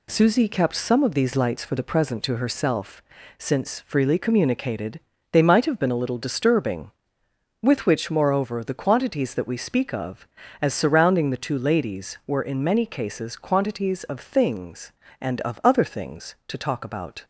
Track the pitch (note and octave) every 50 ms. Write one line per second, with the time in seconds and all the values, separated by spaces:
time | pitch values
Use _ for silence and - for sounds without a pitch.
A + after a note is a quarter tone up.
0 | _ - - - G#3+ A3+ G#3+ B3+ A#3 G#3 - F#3 E3+ D#3 - - - - A3+ C4+
1 | D4 A3 C#3+ C#3 C3 B2 - C3+ B2+ A#2+ A#2+ - - - C#3+ - C3 - - D#3+
2 | D#3+ - B2 G#2+ - - B2 A2+ B2+ A#2+ - - - C3+ B2 G#2 F#2+ - - -
3 | _ _ - - - - - _ - - D3+ C3+ B2 - - - _ _ - C#3+
4 | C3+ C3+ D#3 F3+ - A3+ A3+ G#3+ E3+ C3 A#2+ - - C3+ A2+ G#2+ G#2+ A2 A#2 E3
5 | _ _ _ _ _ _ - E3 D#3+ E3+ F3 G#3+ - E4 C4 - C#3+ B2+ B2 A#2+
6 | B2 B2 B2 A#2 A#2+ B2+ - - - A3+ A#3+ G#3 C3+ A#2 F#2 D#2+ - G2+ _ _
7 | _ _ _ _ _ _ _ _ _ _ _ _ - B3+ C#4+ - - G3 D#3+ -
8 | - - D#3+ D#3 D3 C#3+ C#3 C#3 C3+ A#2+ A#2+ A#2 A2+ - C3 - - F#3+ G#3+ B3
9 | C4 A#3 - C#3+ C3+ A#2+ - - - A2 B2 A#2+ - - - B3 C4 - - G#2
10 | E2 F2 G2 _ - _ _ - - - - - - C#3+ - - - D3 D3 D#3+
11 | E3 F3+ F#3+ F3 D3+ C#3 B2+ - - - D3 C3 A#2+ C#3+ E3 E3 B2+ A2 G2 F#2+
12 | F#2+ - - - _ - C#3+ C#3 - - C#3 C3+ C#3 E3 G3+ A#3 A#3 - - -
13 | A2+ G2+ - - A2+ A#2 - - - - F3+ F#3+ G3 G#3+ G3+ - G3 F#3+ F#3 -
14 | - - C#3 A#2+ - - - C4+ B3+ E3 A2+ F#2+ F2+ E2+ E2 - - - _ _
15 | _ - - _ - C3 B2+ A#2 - B2 A#2 - - B3 C4 B3+ - - - A2
16 | E2+ C2 D2 F2 - - - _ _ - - C3+ - D3+ B2+ - - G#2 - G2+
17 | F2+ D#2+ - - -